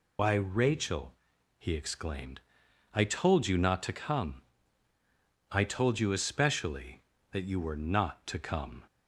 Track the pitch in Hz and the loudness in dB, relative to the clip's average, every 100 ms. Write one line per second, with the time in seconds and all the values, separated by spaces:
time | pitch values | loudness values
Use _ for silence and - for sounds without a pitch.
0 | _ - 107 104 95 98 131 156 - 78 | _ 0 4 4 2 2 2 2 -2 -4
1 | 65 _ _ _ _ _ - 78 - - | -4 _ _ _ _ _ -2 -2 -4 -6
2 | 82 73 65 67 _ _ _ _ _ 107 | -6 -6 -10 -14 _ _ _ _ _ 0
3 | 107 - 180 185 110 92 92 92 - - | 0 2 4 4 4 2 4 2 -2 -8
4 | - 147 82 65 _ _ _ _ _ _ | -2 -2 -2 -8 _ _ _ _ _ _
5 | _ _ _ _ _ 98 101 - 127 113 | _ _ _ _ _ -2 0 2 0 2
6 | 107 98 - - 147 - 85 67 67 - | 0 0 -2 0 0 0 -4 -6 -12 -18
7 | _ _ _ 101 92 92 80 76 78 101 | _ _ _ -6 -2 -2 -2 -4 0 2
8 | 90 - - 80 - 80 65 60 - _ | 0 -6 -10 -8 -4 -4 -6 -12 -20 _